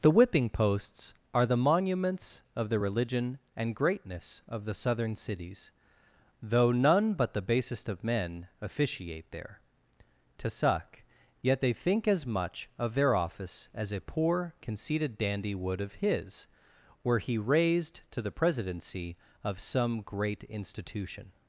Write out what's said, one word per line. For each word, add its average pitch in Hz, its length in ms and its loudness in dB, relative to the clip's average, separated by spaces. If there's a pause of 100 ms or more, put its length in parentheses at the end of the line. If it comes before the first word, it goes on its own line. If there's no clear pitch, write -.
The 156 80 8
whipping 160 400 6
posts - 640 0 (180)
are 123 140 4
the 120 120 2
monuments 185 840 0 (140)
of 113 140 -2
the 110 100 2
religion 120 600 0 (200)
and 113 180 -2
greatness 135 720 -4
of 110 160 -6
the 107 100 -4
southern 110 440 0
cities, 92 560 -8 (680)
though 120 300 4
none 175 440 4
but 135 180 0
the 101 80 -2
basest 117 480 -2
of 98 120 -6
men 90 460 -2 (140)
officiate 90 720 -4
there; 85 280 -12 (800)
to - 120 -4
suck - 540 0 (380)
yet 131 220 2
they 123 120 2
think 208 340 0
as 180 200 2
much 95 500 -2
of 117 160 -2
their 135 220 4
office 90 580 -2
as 104 200 -4
a 95 80 -2
poor 170 600 -2
conceited 131 560 -4
dandy 101 380 0
would 92 260 -2
of 101 140 -6
his, 107 540 -2 (560)
were 120 160 4
he 117 180 -2
raised 165 640 2 (100)
to 127 100 -4
the 104 120 -4
Presidency 92 840 -2 (280)
of 98 160 -4
some 120 400 0
great 104 440 -4
institution. 101 840 -8 (180)